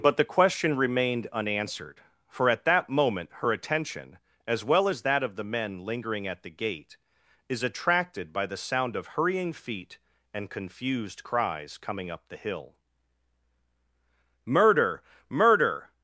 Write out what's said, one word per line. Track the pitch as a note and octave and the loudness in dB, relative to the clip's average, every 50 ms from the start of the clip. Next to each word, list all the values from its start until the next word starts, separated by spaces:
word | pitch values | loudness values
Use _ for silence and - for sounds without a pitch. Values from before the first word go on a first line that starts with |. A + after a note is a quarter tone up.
But | - - - | 4 4 4
the | - - | 4 0
question | - - - F3+ F#3+ - - - D#3+ D3 | 2 6 6 6 6 4 2 0 0 2
remained | C3 C3 B2 B2 B2+ B2+ B2 B2 A#2+ G#2+ | 2 2 2 2 2 2 2 0 -2 -4
unanswered, | - - A2+ G#2+ G#2 G#2 G#2 G#2+ - - - D#2 D2 C#2+ - - _ _ _ _ | -4 -4 -4 -2 -2 -2 -2 -4 -4 -6 -10 -12 -14 -16 -20 -20 _ _ _ _
for | _ - - B2+ B2 | _ -4 2 2 2
at | A#2 - _ | 2 4 _
that | D#3+ F3 F3+ - - | 2 2 2 2 0
moment | C3 D3 C#3+ B2+ G#2 F2+ E2+ - - | 2 2 2 2 2 -2 -6 -8 -10
her | - - A#2+ | -2 0 0
attention, | A2 F#2+ - - D3+ D#3+ D#3 - - D#2 C2+ B1+ D#2+ - _ _ _ _ _ | 0 -2 -2 -4 -2 -2 -2 -6 -10 -12 -14 -14 -20 -20 _ _ _ _ _
as | - A#2 A2 G#2 | -4 -4 -4 0
well | A#2+ D#3 F#3 G3 G3 | 2 2 4 4 2
as | F3 B2 | -2 -2
that | - C3+ C#3 C#3+ | -2 0 0 0
of | C3+ A#2 F#2+ | 0 -4 -6
the | G2+ G#2 | -8 -8
men | G#2 A2+ A#2 A2 G#2 F#2+ F2+ | -4 -4 -4 -4 -4 -6 -8
lingering | F2+ G#2 A#2 B2 A2 A2+ A2 G#2 G2 | -6 -6 -6 -6 -4 -4 -6 -4 -4
at | F#2+ F2+ - | -6 -8 -8
the | - F#2 | -12 -16
gate, | D#2+ - A2 A2 A#2 D3+ C#3+ _ - _ _ _ _ _ _ _ _ _ _ _ | -8 -6 -4 -4 -4 -6 -12 _ -20 _ _ _ _ _ _ _ _ _ _ _
is | C3 A2+ | -4 -2
attracted | B2 B2+ - - - F3 F3 F3 F3 F3 _ G2 F2 D2+ | -2 -4 -4 -2 0 2 2 2 0 -2 _ -10 -10 -6
by | D#2 G2 G2 | -4 -4 -4
the | F#2 G2 | -2 -4
sound | F#2+ - - C3+ B2+ B2+ B2 G#2 | -8 -6 -2 -2 -2 -2 -2 -4
of | G2 F2 - | -6 -8 -4
hurrying | - D#3 D#3 F3+ F#3+ F#3 F3+ E3+ | -2 0 0 0 0 -2 -4 -4
feet | D3+ - - - A2 F#2+ F2 _ - _ _ _ _ _ _ _ | -6 -8 -8 -8 -8 -8 -10 _ -20 _ _ _ _ _ _ _
and | - G#2 G#2 F#2+ | -8 -8 -8 -6
confused | - G#2+ G2 F2+ - - B2+ C3 C3+ B2 G#2+ F#2+ - - | -8 -8 -8 -8 -10 -6 -4 -2 -2 -2 -4 -6 -10 -14
cries | _ - - A#2+ A2+ F#2+ E2+ D2+ D2 D2+ - | _ -4 -2 0 0 0 -4 -6 -10 -12 -16
coming | - - - G2+ G2 F#2 F2 | -12 -10 -8 -6 -6 -6 -8
up | E2+ E2+ _ _ | -10 -12 _ _
the | F2 - | -18 -8
hill. | - G#2+ F#2+ D#2+ C2 B1+ _ _ _ _ _ _ _ _ _ _ _ _ _ _ _ _ _ _ _ _ _ _ _ _ _ _ _ _ _ _ _ _ _ _ _ | -6 -6 -6 -6 -8 -14 _ _ _ _ _ _ _ _ _ _ _ _ _ _ _ _ _ _ _ _ _ _ _ _ _ _ _ _ _ _ _ _ _ _ _
"Murder! | A2+ B2+ E3 G#3 A3 G3 D3 A#2+ F#2 E2 - _ _ - _ _ _ | 0 4 6 6 6 6 6 4 2 0 -6 _ _ -20 _ _ _
Murder!" | A#2+ D3 G#3 A#3 A3 F3+ D3 G#2 D#2 C#2+ - - _ _ | 0 4 6 6 6 6 4 0 0 -4 -10 -18 _ _